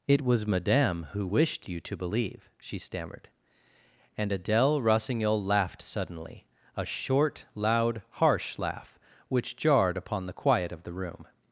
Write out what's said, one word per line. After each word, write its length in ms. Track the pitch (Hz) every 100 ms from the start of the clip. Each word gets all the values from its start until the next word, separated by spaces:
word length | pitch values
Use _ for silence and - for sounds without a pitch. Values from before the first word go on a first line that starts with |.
| -
"It 160 | 139
was 240 | 127 120 107
madame 640 | 92 90 123 120 85 78
who 160 | 104
wished 420 | 92 107 156 - -
you 140 | 85
to 160 | - 87
believe," 520 | 90 110 110 - - _
she 180 | - 95
stammered. 500 | - 87 85 87 - _ _ _ _ _ _ _ _ -
And 160 | 104
Adele 480 | 98 92 107 135 151
Rossignol 640 | 113 110 - 117 107 107
laughed 400 | 98 101 90 -
suddenly 640 | - 104 92 82 82 - _ _ _ -
a 100 | 92
short, 600 | - - 131 151 - - 104
loud, 460 | 104 117 117 113 _
harsh 480 | - 160 95 - -
laugh, 360 | 87 - - _ _ _ _
which 280 | 127 - -
jarred 420 | 151 135 92 87
upon 300 | - 101 90
the 40 |
quiet 380 | - 143 110 87
of 120 | 85
the 80 | 87
room. 340 | 87 90 - - _ _